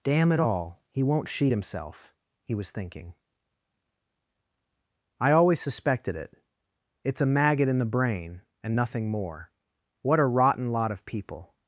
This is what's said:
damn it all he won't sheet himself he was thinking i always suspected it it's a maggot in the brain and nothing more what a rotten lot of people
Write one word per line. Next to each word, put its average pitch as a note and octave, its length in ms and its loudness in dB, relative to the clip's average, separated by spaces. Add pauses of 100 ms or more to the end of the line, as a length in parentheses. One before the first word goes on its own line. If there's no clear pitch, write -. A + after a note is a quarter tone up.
damn D#3+ 280 2
it D#3+ 80 2
all F2+ 520 -2
he C3+ 120 -2
won't D3 260 0
sheet C#3 240 0
himself F#2 640 -8 (320)
he A#2 100 -4
was G2+ 160 -8
thinking E2+ 440 -12 (2000)
i C3+ 140 6
always E3+ 260 6
suspected C3 560 -2
it - 260 -12 (600)
it's C3+ 200 -4
a C#3 40 2
maggot C#3+ 400 2
in C3 120 0
the A#2+ 80 0
brain G#2 560 -2 (200)
and A2 140 -4
nothing A#2 340 -2
more F2 440 -8 (500)
what D3 160 2
a D3 80 4
rotten B2+ 460 2
lot A2+ 180 0
of G2 160 -8
people F#2 480 -10 (140)